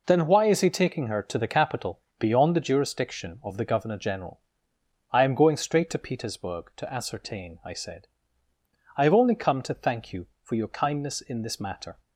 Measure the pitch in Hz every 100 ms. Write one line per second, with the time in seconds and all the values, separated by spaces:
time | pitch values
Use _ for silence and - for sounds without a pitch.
0 | - 180 156 202 220 196 185 - 180 -
1 | 117 107 - 120 110 151 151 - 92 -
2 | _ _ 110 120 151 170 - 135 139 -
3 | 131 - 87 82 104 95 110 113 113 104
4 | 107 95 90 - _ _ _ _ _ _
5 | _ 123 135 - 156 151 - 160 170 151
6 | - 127 110 - 92 87 - - 123 131
7 | - 113 - 104 87 82 92 87 - 82
8 | _ _ _ _ _ _ _ _ _ -
9 | 147 208 247 226 - 135 - 135 147 117
10 | - 92 87 _ - 113 107 - 147 147
11 | 143 - - 120 110 - 101 - - -
12 | _